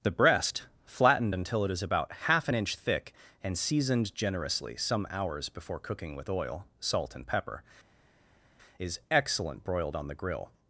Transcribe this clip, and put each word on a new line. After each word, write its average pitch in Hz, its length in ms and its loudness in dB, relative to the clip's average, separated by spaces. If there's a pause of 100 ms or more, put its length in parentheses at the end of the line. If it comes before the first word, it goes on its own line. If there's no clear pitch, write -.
The 104 60 4
breast, 113 560 4 (180)
flattened 123 520 4
until 98 320 0
it 95 80 0
is 92 100 -2
about 85 300 0
half - 360 2
an 120 60 2
inch 110 240 0
thick - 380 -2 (280)
and 92 140 -2
seasoned 131 580 0
generously 78 640 -2
some 107 320 0
hours 82 400 -4
before 85 300 -8
cooking 82 360 -8
with 71 140 -8
oil, 87 380 -4 (120)
salt - 360 -2
and 64 120 -12
pepper, - 360 -2 (1160)
is 90 220 -4 (100)
excellent 101 540 0
broiled 82 320 0
on 73 100 -4
the 71 80 -6
grill. 78 360 -4 (180)